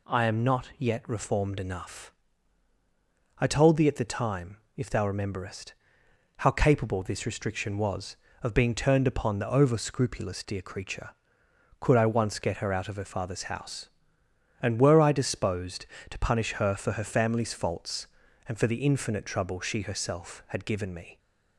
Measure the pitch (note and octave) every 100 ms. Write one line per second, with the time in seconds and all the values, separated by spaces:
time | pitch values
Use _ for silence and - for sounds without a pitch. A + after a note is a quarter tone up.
0 | - B2 A2+ A2 B2 B2+ - - A#2+ A2+
1 | - A2 - G#2 G2 G2 F#2 F2+ - -
2 | - _ _ _ _ _ _ _ _ _
3 | _ _ _ - C3+ C#3 D#3+ D#3 D3+ -
4 | A#2 - A#2 F#2+ F2 G2+ _ - A#2+ A#2
5 | G#2 G2+ G2+ F#2+ F#2+ - - _ _ _
6 | _ _ _ - D#3 - D#3 D3 A2+ G2
7 | F#2+ G2+ A#2 - A2+ - A2 G2+ G#2+ F#2
8 | - - _ _ B2 G#2 A#2+ A2 - C3+
9 | C3 - A2+ G2+ G#2 B2+ C#3 A#2 - -
10 | B2 - F#2 - - G2 - G2+ F#2+ -
11 | - _ _ _ _ _ _ _ - A#2+
12 | A2+ A2+ G#2 - A2+ F#2+ G2+ F#2+ F#2 G2+
13 | F#2 G2 F#2 F2+ - E2+ - - - _
14 | _ _ _ _ _ _ B2 A2+ C#3 D#3+
15 | D3+ D3 C3 - G2+ F2+ F2+ - - -
16 | - - - A#2 G#2+ - G2+ G2 - G#2
17 | G#2 B2 A2+ A#2 A2+ - F2+ E2+ - -
18 | - _ _ _ - A2+ A#2 A#2 C#3 C#3
19 | - G#2 - A2 F#2 F2+ - A2 G2 F#2+
20 | - F2 - - - G2+ - G#2 G2 F2
21 | - - _ _ _